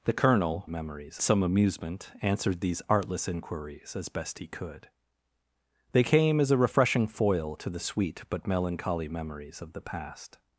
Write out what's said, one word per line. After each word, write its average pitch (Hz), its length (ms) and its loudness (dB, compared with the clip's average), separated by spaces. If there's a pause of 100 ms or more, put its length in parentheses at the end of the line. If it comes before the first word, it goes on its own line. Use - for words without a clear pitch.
The 117 80 2
colonel, 95 560 4
memories 76 520 -8
some 101 220 4
amusement, 92 720 0 (100)
answered 98 400 0
these 87 260 -2
artless 101 400 0
inquiries 80 680 -8
as 90 140 -6
best - 300 -8
he 80 100 -12
could; 78 400 -12 (1040)
they 127 100 6
came 156 380 4
as 139 100 2
a 139 60 6
refreshing 123 520 4
foil 85 500 0
to - 100 -10
the 87 120 -6
sweet - 500 -2
but 87 180 -4
melancholy 87 600 -2
memories 76 500 -8
of 82 140 -12
the 82 80 -10
past. - 560 -12 (200)